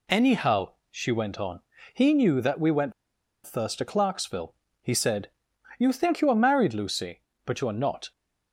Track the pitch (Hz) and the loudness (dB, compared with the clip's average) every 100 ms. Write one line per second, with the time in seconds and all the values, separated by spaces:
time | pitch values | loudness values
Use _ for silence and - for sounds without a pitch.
0 | - 190 262 233 139 104 90 _ _ - | 0 2 4 2 2 0 -2 _ _ -8
1 | - 113 107 98 95 87 _ _ - - | 0 0 0 -6 -8 -8 _ _ -20 2
2 | 269 302 220 135 123 143 160 151 143 - | 4 6 4 4 0 0 0 2 -2 -8
3 | _ _ _ _ - 123 110 - 127 208 | _ _ _ _ -10 -6 -4 -6 -4 0
4 | 196 180 - 90 82 _ _ _ - 120 | -2 -2 -8 -8 -10 _ _ _ -4 -2
5 | 127 104 - _ _ _ - - 254 247 | -2 -4 -8 _ _ _ -20 -2 -2 0
6 | 349 311 294 220 247 285 185 107 98 - | -2 0 2 4 2 2 0 -2 -6 -6
7 | - - _ _ - 123 123 104 135 - | -8 -12 _ _ -8 -4 -4 -2 -4 -6
8 | - _ _ _ _ | -16 _ _ _ _